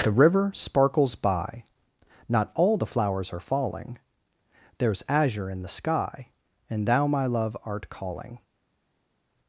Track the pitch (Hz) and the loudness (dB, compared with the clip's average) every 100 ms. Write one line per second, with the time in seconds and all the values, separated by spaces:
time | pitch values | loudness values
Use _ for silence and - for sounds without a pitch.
0 | 110 104 156 190 196 - - 139 135 151 | 2 6 6 6 0 -4 -2 2 4 4
1 | 135 - 104 90 - 120 - _ _ _ | 2 2 0 0 -4 -10 -18 _ _ _
2 | _ - - 117 107 - 185 208 110 123 | _ -20 0 0 0 2 2 2 0 0
3 | 104 95 92 90 - 139 120 90 - 123 | 0 -2 -4 -8 -4 -2 -2 -6 -12 -16
4 | _ _ _ _ _ _ _ _ 120 98 | _ _ _ _ _ _ _ _ 0 0
5 | - 143 147 107 95 95 92 - - 160 | 0 2 2 -2 -6 -6 -4 -4 -2 -2
6 | 95 - - _ _ _ _ 107 104 127 | -2 -8 -20 _ _ _ _ -2 2 2
7 | 147 143 131 120 113 113 - 104 - - | 2 0 0 0 -2 -6 -8 -8 -8 -10
8 | 95 87 - 120 _ _ _ _ _ _ | -8 -8 -12 -16 _ _ _ _ _ _
9 | _ _ _ _ | _ _ _ _